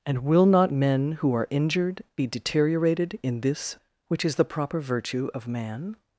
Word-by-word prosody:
And 130 -3 -2
will 165 +6 +6
not 185 -1 +6
men 140 +1 +1
who 150 -4 0
are 115 -1 -1
injured 180 +8 -1
be 140 - -1
deteriorated 165 - 0
in 120 -3 -4
this 140 +3 -3 0.3
which 170 0 -1
is 155 -6 -1
the 165 - +4
proper 155 +2 -4
virtue 130 0 -3
of 120 -3 -9
man? 120 - -7
145 Hz, 175 wpm, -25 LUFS, 130-165 Hz, 0.3 s, will